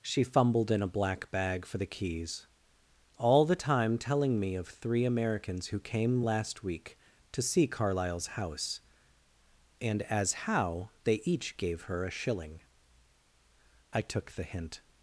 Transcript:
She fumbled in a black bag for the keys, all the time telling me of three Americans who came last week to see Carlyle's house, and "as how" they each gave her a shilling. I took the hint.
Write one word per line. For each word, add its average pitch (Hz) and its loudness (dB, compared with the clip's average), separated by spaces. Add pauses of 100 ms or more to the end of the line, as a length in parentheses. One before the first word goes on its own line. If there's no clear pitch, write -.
She - 0
fumbled 117 4
in 107 4
a 101 0
black 95 -2
bag 92 -2
for - -8
the 95 0
keys, 85 -6 (680)
all 135 8
the 175 2
time 120 2
telling 135 2
me 95 0
of 90 -4
three 120 0
Americans 113 -2
who 104 -4
came 117 0
last 110 -2
week 87 -6 (360)
to 123 -2
see 160 4
Carlyle's 90 -2
house, 82 -6 (1000)
and 107 0
"as - 0
how" 110 0 (120)
they 110 4
each 175 -2
gave 85 -2
her 90 -4
a 87 -4
shilling. 82 -4 (1300)
I 110 0
took - -4
the 90 -8
hint. 82 -8 (200)